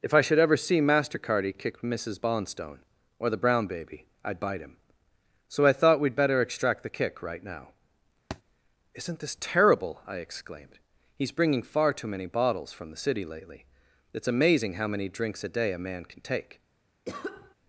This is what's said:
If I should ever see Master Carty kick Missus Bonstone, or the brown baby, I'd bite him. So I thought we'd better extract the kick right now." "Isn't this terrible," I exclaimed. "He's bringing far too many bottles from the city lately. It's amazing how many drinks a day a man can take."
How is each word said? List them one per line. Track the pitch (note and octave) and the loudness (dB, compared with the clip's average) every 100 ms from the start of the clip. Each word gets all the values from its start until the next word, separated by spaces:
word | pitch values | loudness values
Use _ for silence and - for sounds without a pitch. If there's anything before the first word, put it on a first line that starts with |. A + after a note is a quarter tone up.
If | A#2 | 4
I | D3+ | 4
should | C3+ D#3 | 6 4
ever | E3 D3 | 6 4
see | - E3+ | 4 2
Master | D3 D3+ C#3+ - | 4 4 2 -8
Carty | - G#2+ G2 | 0 0 0
kick | - A#2+ - | -4 -8 -6
Missus | A#2+ A#2 A#2 | -6 -4 -6
Bonstone, | G2 A2+ A2+ F#2+ - D#2+ C#2+ _ _ _ _ | -4 -2 -2 -4 -8 -12 -14 _ _ _ _
or | A#2 | -2
the | |
brown | G#2+ B2 A#2+ G2 | 2 2 2 0
baby, | F2 D#2 D#2 _ _ | -6 -8 -16 _ _
I'd | - F2+ | -8 -6
bite | G2 G2 | -6 -6
him. | C#2+ - _ _ _ _ _ _ _ | -10 -20 _ _ _ _ _ _ _
So | - | 4
I | C#3+ | 4
thought | C3+ D#3+ D3 | 6 4 6
we'd | D3 | 2
better | A#2+ C#3 C3 | 2 2 2
extract | A#2 - B2+ A2 | 0 0 0 0
the | - | -6
kick | - A#2+ - | -4 -4 -4
right | E2+ E2+ | -10 -10
now." | G2+ D#2+ B1+ _ _ _ _ _ _ - _ _ _ _ _ | -10 -14 -14 _ _ _ _ _ _ -16 _ _ _ _ _
"Isn't | - - D#3+ | -12 -10 -8
this | D3 - | -10 -10
terrible," | - E3+ G#3 D3 F2 D2+ - | -2 4 6 6 0 -8 -10
I | F#2+ | -10
exclaimed. | E2 - - D2+ C#2+ - _ _ _ _ | -8 -14 -14 -16 -16 -20 _ _ _ _
"He's | C3+ | -4
bringing | - E3 C3 | 0 2 2
far | - D3+ D#3 | 0 0 0
too | C3+ A2 | 0 -6
many | G2 F#2 | -6 -4
bottles | A#2 B2 F#2+ C#2+ | 0 0 0 -8
from | - D#2+ | -14 -14
the | D#2 | -4
city | C#3+ A#2 | -2 -2
lately. | E2 D#2+ E2 D2 _ _ _ _ _ | -6 -10 -14 -20 _ _ _ _ _
It's | A2 - | -6 -2
amazing | A#2+ D#3+ D#3 G#2+ | 2 4 4 0
how | F2+ G#2+ | -4 -4
many | G#2 G2 | -2 -4
drinks | F2 A2+ G2 | -4 -6 -4
a | F#2+ | -6
day | A#2 A2 | -2 -2
a | F2+ | -2
man | F#2 F2+ E2 | -6 -8 -12
can | - | -18
take." | - B2+ - - _ _ _ _ - - F#4 - - _ | -6 -6 -6 -20 _ _ _ _ -12 -10 -12 -14 -20 _